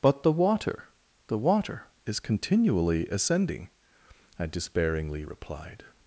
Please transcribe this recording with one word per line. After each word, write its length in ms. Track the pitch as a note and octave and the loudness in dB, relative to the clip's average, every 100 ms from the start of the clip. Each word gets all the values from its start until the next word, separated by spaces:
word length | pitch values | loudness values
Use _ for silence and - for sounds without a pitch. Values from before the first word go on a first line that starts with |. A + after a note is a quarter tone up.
"But 220 | C3+ C#3 | 4 4
the 80 | E3 | 2
water, 580 | D#3 F#3 G#3+ - E2+ - _ _ _ - | 4 2 2 -2 -6 -14 _ _ _ -4
the 100 | A2 | 0
water, 500 | C3+ G#3 - A2+ - _ | 2 2 0 -10 -14 _
is 140 | - G#2 | -8 -6
continually 880 | - G#2+ - G#3+ A3+ F#2+ E2+ E2 - | -2 -2 2 2 4 4 2 0 0
ascending?" 640 | G2+ - F3 G3 C2+ - _ _ _ _ - _ - | -4 0 0 0 -4 -12 _ _ _ _ -20 _ -8
I 80 | E2 | -6
despairingly 800 | E2+ - F#2 D#2+ D#2+ D#2 D2+ | -6 -4 0 0 0 -4 -6
replied. 600 | D2+ - - D2+ D#2 - - _ | -10 -14 -12 -12 -12 -18 -20 _